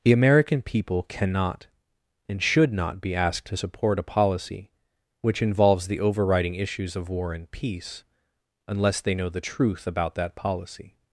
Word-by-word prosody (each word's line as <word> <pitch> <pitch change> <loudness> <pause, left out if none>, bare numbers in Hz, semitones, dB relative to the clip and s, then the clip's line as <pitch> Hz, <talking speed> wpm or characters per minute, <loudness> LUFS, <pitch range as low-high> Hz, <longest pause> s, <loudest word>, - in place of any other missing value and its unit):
The 120 - +8
American 140 +3 +6
people 90 -6 -2
cannot 95 0 -3 0.6
and 100 -1 -7
should 155 - +5
not 90 -1 -4
be 95 -2 -4
asked 90 -1 0
to 95 - -6
support 100 +2 -1
a - - -2
policy 95 -1 -1 0.5
which 110 -1 0
involves 100 -4 +4
the 100 -1 -4
overriding 95 -4 +2
issues 95 -1 -5
of 90 -2 -7
war 90 -2 -4
and 85 +1 -12
peace 100 -10 -8 0.6
unless 100 -1 +1
they 100 - 0
know 90 -1 -3
the 90 +1 -6
truth 95 - -2
about 85 -2 -3
that 85 -1 -4
policy. 90 -3 -7
95 Hz, 160 wpm, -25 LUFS, 90-105 Hz, 0.6 s, The